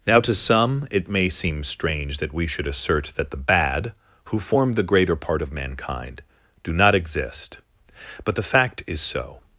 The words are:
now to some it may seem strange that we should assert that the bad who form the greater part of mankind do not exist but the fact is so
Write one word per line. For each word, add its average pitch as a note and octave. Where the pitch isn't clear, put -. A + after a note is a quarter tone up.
now A2+
to A#2
some B2
it F#2+
may F#2+
seem D2+
strange D2
that D2
we E2
should -
assert -
that D#2
the -
bad D#2
who A2
form C3
the G2+
greater F#2
part D#2+
of C#2
mankind C2+
do E2+
not G2
exist D#2
but -
the A2
fact B2+
is -
so -